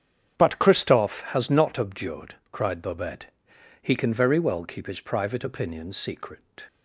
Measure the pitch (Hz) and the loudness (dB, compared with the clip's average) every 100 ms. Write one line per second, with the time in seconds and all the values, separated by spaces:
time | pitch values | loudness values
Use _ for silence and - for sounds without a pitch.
0 | _ _ _ _ 170 - 196 180 - 123 | _ _ _ _ 4 6 6 6 6 4
1 | 101 - - 135 120 147 151 - 104 95 | 4 -4 -4 -2 2 4 4 0 -6 -6
2 | 92 73 - - _ - 104 85 95 85 | -8 -8 -14 -20 _ -4 -2 -2 -6 -6
3 | 87 65 - _ _ - - _ - 131 | -8 -10 -18 _ _ -20 -20 _ -2 0
4 | 120 113 127 156 160 87 87 - 98 95 | 0 2 2 2 0 -2 -6 -12 -10 -12
5 | - 110 101 123 131 - 92 80 85 98 | -4 -2 -2 -4 -6 -6 -6 -6 -10 -8
6 | - 90 - - _ - - _ | -8 -10 -14 -16 _ -20 -20 _